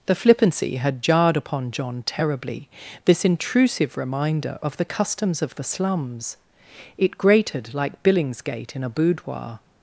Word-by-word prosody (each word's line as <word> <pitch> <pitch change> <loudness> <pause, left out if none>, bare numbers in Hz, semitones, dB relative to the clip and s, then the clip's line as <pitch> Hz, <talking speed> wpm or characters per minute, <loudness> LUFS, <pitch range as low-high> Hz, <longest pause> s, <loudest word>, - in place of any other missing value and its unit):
The 185 - +3
flippancy 215 - +4
had 130 -1 -2
jarred 165 +3 +4
upon 135 -4 -4
John 125 0 -6
terribly: 145 -2 -3 0.4
this 180 +1 +5
intrusive 190 - +2
reminder 145 +4 -3
of 150 -2 -5
the 175 - -1
customs 200 -4 -2
of 150 -4 -4
the 140 - -8
slums. 135 -10 -4 0.6
It 185 -2 0
grated 195 - +3
like 140 -1 -4
Billingsgate 135 - 0
in 135 - -6
a 125 - -4
boudoir. 155 -5 -2
155 Hz, 140 wpm, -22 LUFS, 130-185 Hz, 0.6 s, this